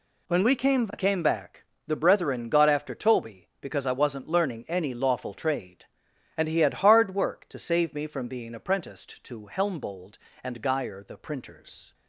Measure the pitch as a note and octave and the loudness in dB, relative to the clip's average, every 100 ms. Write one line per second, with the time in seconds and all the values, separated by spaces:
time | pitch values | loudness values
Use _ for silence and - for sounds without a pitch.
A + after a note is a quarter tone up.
0 | _ _ _ F3 G#3+ C4 C4+ C4+ A3 - | _ _ _ 2 2 2 2 2 0 0
1 | F#3+ G3 D3+ G#2+ F#2 - _ _ - D3 | 0 2 2 0 -6 -20 _ _ -6 2
2 | D#3+ F#3+ D#3+ B2+ A#2 D3 D3+ D3 - A#2 | 4 4 2 -2 2 4 6 4 -2 -2
3 | G#3+ G#3 A2+ F#2+ _ _ C#3 D3 B2+ B2+ | 2 2 0 -16 _ _ -4 -2 -2 2
4 | D3 C#3 C#3 E3+ D#3 A#2 - F3+ D3+ A#2+ | 0 0 -2 0 0 -4 -4 -2 -2 0
5 | C3 A#2+ A2 - D#3+ C3+ F#2 _ - _ | 0 0 -4 -4 -2 -2 -6 _ -20 _
6 | _ _ _ - D#3+ D#3+ D3 B2 G3 A3+ | _ _ _ -4 0 2 2 4 6 6
7 | G3+ F#3 C#3+ - - A#2+ - E3+ E3 D3+ | 4 -2 -2 -4 -14 -6 0 0 0 -4
8 | D3+ C#3 B2 B2+ A#2 A#2 - F#3+ A#2 G2 | -6 -6 -6 -8 -8 -10 -4 -4 -4 -10
9 | - - - A2+ G#2 - G#3 F3 A2 F#2+ | -10 -12 -10 -12 -8 -2 -2 -2 -6 -8
10 | F#2 - _ - B2+ A#2 C3 C3+ A#2+ G2 | -14 -18 _ -10 -8 -4 -2 0 -2 -8
11 | G#2 G#2 - C#3+ - E2+ - - - _ | -12 -14 -8 -8 -8 -18 -16 -14 -16 _